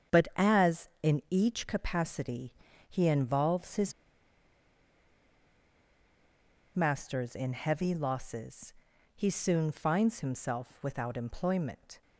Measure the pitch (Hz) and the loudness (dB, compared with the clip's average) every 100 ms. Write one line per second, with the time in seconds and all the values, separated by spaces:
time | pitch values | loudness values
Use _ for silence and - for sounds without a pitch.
0 | _ 170 165 - 202 214 175 165 - _ | _ 4 4 2 4 6 6 4 -8 _
1 | 156 151 _ 185 226 - - 208 - 175 | 2 2 _ 2 2 0 -6 -4 0 0
2 | 160 - - 120 127 _ - - _ - | -2 -4 -6 -6 -10 _ -20 -20 _ 2
3 | 170 147 123 139 151 180 - - 196 - | 4 4 2 2 2 0 -4 -4 -4 -4
4 | _ _ _ _ _ _ _ _ _ _ | _ _ _ _ _ _ _ _ _ _
5 | _ _ _ _ _ _ _ _ _ _ | _ _ _ _ _ _ _ _ _ _
6 | _ _ _ _ _ _ _ 180 160 135 | _ _ _ _ _ _ _ -2 0 0
7 | - 135 123 - 131 123 156 156 180 170 | -4 -4 -4 -4 -6 -4 -2 -2 -2 -2
8 | 139 131 - 117 117 - - - _ _ | -2 -4 -6 -10 -10 -14 -16 -18 _ _
9 | _ - 202 - - 165 156 - 156 175 | _ -4 -2 0 0 2 0 -2 0 2
10 | 226 - 135 123 - 120 127 - 143 131 | 0 0 -6 -4 -4 -6 -6 -8 -8 -6
11 | 120 120 117 - 180 190 143 - - - | -6 -6 -8 -4 -2 0 -2 -8 -20 -20
12 | _ | _